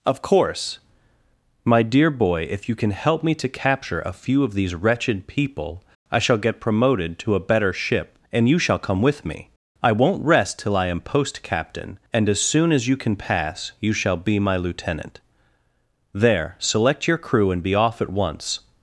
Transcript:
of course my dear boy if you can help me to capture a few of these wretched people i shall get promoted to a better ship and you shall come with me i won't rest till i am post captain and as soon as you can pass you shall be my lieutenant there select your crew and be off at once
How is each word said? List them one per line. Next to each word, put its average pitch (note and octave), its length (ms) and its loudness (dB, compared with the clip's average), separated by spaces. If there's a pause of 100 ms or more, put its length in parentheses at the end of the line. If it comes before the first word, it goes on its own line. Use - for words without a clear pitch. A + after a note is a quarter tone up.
of - 200 -2
course - 560 0 (840)
my A#2 200 6
dear C3+ 260 4
boy F2+ 400 0
if - 180 -8
you A#2 80 -2
can A2 140 0
help D#3 340 0
me D#3+ 120 2
to C3+ 120 -6
capture C3 540 -2
a - 120 -8
few C#3 300 0
of A2 120 -2
these F#2+ 180 0
wretched G#2 540 0
people F#2 560 -6 (280)
i - 60 0
shall A#2+ 220 2
get A2 200 -2
promoted G#2+ 600 0
to G#2+ 160 0
a F2 120 -2
better G#2+ 240 2
ship - 460 -4 (140)
and A#2 180 2
you D#3+ 80 4
shall G2+ 220 2
come G2 240 0
with C#3+ 200 0
me - 280 -10 (320)
i A#2+ 80 4
won't C3 340 2
rest C#3 320 2
till G#2 180 -2
i F#2 120 0
am F2 140 -2
post - 420 -4
captain F2 560 -8 (140)
and A2 160 2
as G2 120 0
soon E3 300 2
as B2 160 2
you C3 100 2
can A2 200 -2
pass D#2+ 640 -4
you G#2+ 120 0
shall F#2+ 240 0
be G2+ 220 0
my G2 180 0
lieutenant F2 600 -6 (920)
there G2+ 460 2
select B2 500 0
your E3 100 0
crew G2+ 320 2
and F2+ 100 -2
be F#2+ 140 -2
off A2+ 260 0
at F#2 120 -4
once F#2 480 -4 (220)